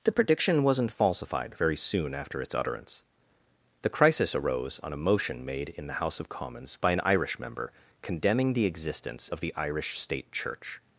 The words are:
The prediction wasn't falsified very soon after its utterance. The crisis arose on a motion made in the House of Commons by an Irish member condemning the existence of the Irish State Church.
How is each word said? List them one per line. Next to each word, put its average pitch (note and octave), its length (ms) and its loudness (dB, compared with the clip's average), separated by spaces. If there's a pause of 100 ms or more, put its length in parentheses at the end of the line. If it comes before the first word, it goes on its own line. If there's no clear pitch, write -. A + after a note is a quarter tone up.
The - 80 6
prediction D#3 520 4
wasn't B2+ 280 4
falsified - 640 0
very D#2+ 180 4
soon D2+ 400 0
after C#2 260 -6
its - 140 -4
utterance. B1 480 -4 (800)
The A2 80 0
crisis D3+ 440 4
arose C2+ 480 0
on D2+ 120 -6
a C#2+ 40 -6
motion D#2 480 0
made C2+ 320 -6
in D2 100 -8
the - 80 -8
House - 260 -2
of - 80 -8
Commons - 500 -8
by F2+ 140 2
an F2+ 80 2
Irish F#2+ 380 2
member A#1+ 340 -8 (280)
condemning G#2+ 520 2
the A#2 120 2
existence D#2 640 -4
of - 120 -4
the D#2+ 160 -4
Irish D2+ 460 -4
State - 320 -6
Church. - 480 -8 (180)